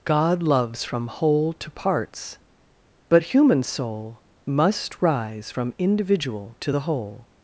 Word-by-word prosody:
God 165 +3 +2
loves 125 -7 +1
from 120 -1 -5
whole 155 +4 +1
to 160 - -11
parts: 150 - -4 0.7
but 170 +5 +4
human 270 - +7
soul 115 -4 -7 0.2
Must 155 +9 +1
rise 110 -10 -1
from 125 -1 -4
individual 180 - -1
to 140 - -2
the 145 +2 -2
whole. 120 -6 -5
145 Hz, 130 wpm, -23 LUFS, 120-165 Hz, 0.7 s, human